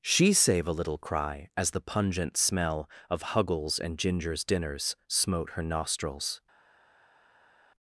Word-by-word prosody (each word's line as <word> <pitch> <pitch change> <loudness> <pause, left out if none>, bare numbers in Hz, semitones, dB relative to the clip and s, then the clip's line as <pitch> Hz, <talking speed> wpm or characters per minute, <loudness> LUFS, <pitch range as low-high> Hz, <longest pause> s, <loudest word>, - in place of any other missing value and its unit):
She 190 +5 +6
save 90 - +6
a - - 0
little 80 -2 -4
cry 75 -2 -5
as - - +1
the - - -5
pungent 95 -4 -2
smell 80 -5 +2 0.2
of - - -3
Huggles' 90 -8 0
and 85 -2 -7
Ginger's 85 -3 -1
dinners 80 -8 -2
smote 85 -5 +1
her 85 - -6
nostrils. 80 -3 -3
85 Hz, 130 wpm, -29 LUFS, 75-90 Hz, 0.2 s, She